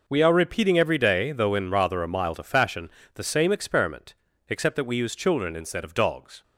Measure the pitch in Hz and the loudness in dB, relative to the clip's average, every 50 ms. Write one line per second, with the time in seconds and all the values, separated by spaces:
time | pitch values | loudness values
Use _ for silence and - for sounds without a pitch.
0 | _ _ 139 143 156 165 170 175 175 175 - - 220 190 180 170 165 156 165 143 | _ _ 2 4 4 6 6 4 2 0 0 0 2 4 4 4 4 2 2 2
1 | 120 104 95 90 107 147 151 120 110 104 101 101 95 92 95 101 95 87 92 90 | 4 4 4 2 0 -2 0 0 0 2 2 0 -2 0 2 2 2 2 0 -4
2 | 85 82 90 95 90 82 82 - 85 - - 135 123 104 - 87 85 82 _ - | -4 -2 -2 -2 -2 -2 -4 -6 -10 -2 0 0 0 0 -2 -12 -12 -14 _ -20
3 | - _ _ - 104 - - 151 160 180 208 196 - - - 147 101 82 71 - | -20 _ _ -10 -10 -4 -2 0 0 0 0 -2 -4 -2 0 0 0 0 -4 -10
4 | _ - _ _ _ _ _ _ _ _ 107 - - 156 - - 139 120 120 123 | _ -20 _ _ _ _ _ _ _ _ -8 -4 -4 -4 -2 -2 -4 -2 -2 -2
5 | 120 113 - - - 190 170 131 95 85 82 82 80 - - 92 80 80 - - | -2 -4 -6 -2 -2 0 0 0 -2 -6 -8 -8 -12 -8 -10 -10 -10 -6 -2 0
6 | 110 90 71 65 _ - - - _ _ _ | 0 0 0 -6 _ -20 -20 -20 _ _ _